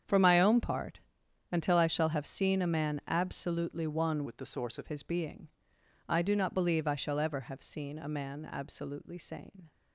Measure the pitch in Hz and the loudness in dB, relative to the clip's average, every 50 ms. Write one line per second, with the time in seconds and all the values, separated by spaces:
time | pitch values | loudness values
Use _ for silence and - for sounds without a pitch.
0 | _ - 202 196 190 180 175 175 180 208 233 240 - - 127 135 139 - - - | _ 2 4 6 6 8 8 8 6 6 6 4 2 0 -2 -4 -4 -8 -12 -16
1 | _ _ _ _ _ _ _ _ _ _ - 170 - - 175 175 165 165 - - | _ _ _ _ _ _ _ _ _ _ -2 0 2 4 4 6 4 4 2 2
2 | 160 160 147 156 147 - - - 190 190 190 190 180 175 165 156 156 151 147 - | 0 2 2 0 -2 -2 -2 0 2 2 2 2 2 2 2 2 0 0 -2 -4
3 | _ - 165 170 185 180 - - - 180 170 170 170 - - 170 160 156 147 156 | _ -2 0 0 0 0 -4 -4 -2 -2 0 0 -2 -2 -2 -4 -4 -2 0 0
4 | 165 160 156 151 143 127 - - 131 - - 139 120 117 - - - - 147 147 | 0 2 0 0 -2 -4 -6 -8 -10 -8 -4 -4 -4 -4 -4 -8 -8 -8 -8 -8
5 | - - 165 175 165 - - - 160 - _ _ _ _ _ _ _ _ _ _ | -4 -4 -2 -2 -2 -4 -8 -12 -18 -20 _ _ _ _ _ _ _ _ _ _
6 | _ - 160 170 175 196 208 208 196 - - 185 180 175 165 160 151 156 147 139 | _ -2 0 0 2 2 2 2 2 0 0 0 2 2 2 2 2 0 -2 -2
7 | - 151 143 147 151 156 151 139 131 - 135 - - - - 156 147 143 147 156 | -2 -2 0 0 0 0 -2 -4 -6 -8 -10 -8 -8 -8 -6 -6 -6 -6 -8 -8
8 | - 151 151 147 139 139 139 147 156 - - 143 139 143 - - 147 139 143 147 | -6 -4 -4 -4 -4 -6 -6 -8 -10 -8 -8 -8 -8 -8 -8 -8 -6 -6 -8 -8
9 | - - 170 175 - - 160 143 - - _ 190 170 156 _ _ _ _ | -10 -12 -12 -10 -8 -8 -10 -10 -12 -14 _ -20 -20 -20 _ _ _ _